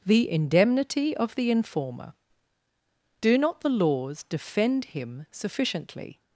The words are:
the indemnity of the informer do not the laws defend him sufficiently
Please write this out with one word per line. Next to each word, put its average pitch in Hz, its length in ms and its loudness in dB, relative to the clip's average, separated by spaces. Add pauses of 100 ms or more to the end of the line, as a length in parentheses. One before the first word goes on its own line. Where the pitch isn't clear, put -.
the 226 240 4
indemnity 240 880 2
of 226 200 -4
the 240 160 0
informer 135 640 -4 (1040)
do 226 160 6
not 302 240 0
the 302 80 0
laws 151 540 0
defend 240 600 -2
him 127 440 -10
sufficiently - 920 -6 (140)